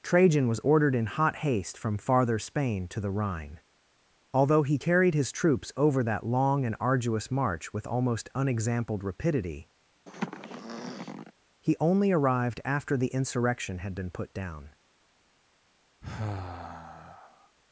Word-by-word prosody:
Trajan 175 -7 +6
was 115 -1 0
ordered 145 +2 +4
in 115 -2 +1
hot 155 +7 +1
haste 120 - -2
from 110 -3 -3
Farther 120 +1 +2
Spain 110 -4 -3
to 110 - -7
the 100 -2 -3
Rhine. 90 -6 -5 0.7
Although 150 +4 +5
he 145 0 +1
carried 175 +4 +4
his 140 -6 +1
troops 155 -8 0
over 135 -1 +3
that 110 -3 -2
long 135 +3 +2
and 110 -3 -2
arduous 120 -4 0
march 130 -1 -2
with 105 +1 -6
almost 120 -1 -1
unexampled 120 -5 -1
rapidity, 100 - -3 1.9
he 155 - +1
only 195 +6 +4
arrived 125 - +2
after 140 +1 -1
the 130 0 -1
insurrection 120 -7 -1
had 95 0 -8
been 95 -2 -7
put - - -9
down. 80 -6 -10
125 Hz, 125 wpm, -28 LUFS, 105-140 Hz, 1.9 s, Trajan